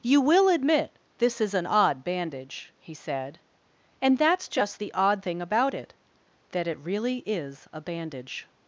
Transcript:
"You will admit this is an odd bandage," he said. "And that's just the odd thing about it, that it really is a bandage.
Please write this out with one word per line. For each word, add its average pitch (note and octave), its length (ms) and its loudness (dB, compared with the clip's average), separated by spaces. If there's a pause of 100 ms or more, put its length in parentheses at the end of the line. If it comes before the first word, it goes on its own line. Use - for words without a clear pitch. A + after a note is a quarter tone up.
"You C4 160 4
will E4 280 6
admit C#4+ 500 2 (220)
this A#3+ 200 0
is G#3 140 0
an F3+ 140 0
odd D#3+ 360 2
bandage," D#3+ 760 -6
he D#3+ 160 -14
said. C#3 440 -6 (600)
"And C4+ 160 4
that's D#4+ 320 2
just - 320 -2
the G#3 140 -6
odd G3 320 0
thing F3 200 -6
about A3+ 320 0
it, C#3 220 -10 (560)
that F3 160 -4
it D#3+ 140 -4
really G#3+ 380 -4
is D3 540 -6
a D#3 80 -10
bandage. D#3 680 -8 (200)